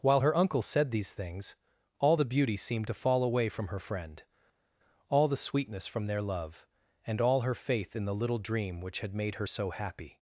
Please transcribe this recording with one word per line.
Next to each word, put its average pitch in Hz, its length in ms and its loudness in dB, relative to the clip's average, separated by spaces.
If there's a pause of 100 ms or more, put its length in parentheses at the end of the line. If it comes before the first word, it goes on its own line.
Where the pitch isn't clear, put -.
While 135 200 6
her 147 140 4
uncle 160 280 2
said 147 300 2
these 107 200 0
things, 92 440 -8 (420)
all 156 180 6
the 151 100 2
beauty 123 300 2
seemed 110 320 -2
to 110 80 -2
fall 127 300 2
away 120 240 2
from 104 180 -4
her 92 140 -6
friend, 82 420 -8 (880)
all 147 180 6
the 139 100 2
sweetness 107 500 -2
from 104 180 -4
their 104 160 0
love, 87 460 -4 (400)
and 107 120 -2
all 123 220 4
her 123 140 0
faith - 400 -2
in 107 100 -2
the 101 100 0
little 117 240 0
dream 101 420 -2
which 92 200 -6
had 101 140 -6
made 104 200 -2
her 104 120 -4
so 98 260 -2
happy. - 500 -8 (100)